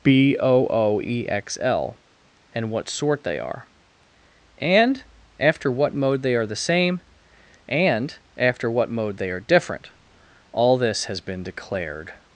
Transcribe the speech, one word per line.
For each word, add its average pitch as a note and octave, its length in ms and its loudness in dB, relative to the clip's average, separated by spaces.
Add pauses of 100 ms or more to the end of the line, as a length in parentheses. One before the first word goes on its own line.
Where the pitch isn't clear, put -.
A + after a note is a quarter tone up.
b C3+ 380 6
O B2+ 280 2
O G#2+ 340 0
E A#2+ 260 -4
X - 320 -6
L F2+ 360 -2 (580)
and A2+ 160 -4
what A2 180 -6
sort D3 340 -2
they E2 140 -4
are, B1 280 -8 (920)
and A3+ 440 2 (360)
after D3 320 2
what C3 220 0
mode C3+ 300 0
they B2+ 100 2
are A#2 120 2
the G#2 100 -6
same, F3+ 460 0 (680)
and C#3+ 480 0 (220)
after B2 320 0
what A#2 220 0
mode G#2+ 260 -4
they G2 120 -4
are F#2 100 -6
different, - 520 0 (600)
all B2 260 4
this A#2 280 0
has F#2+ 160 -8
been F#2 220 -8
declared. F2 680 -8 (240)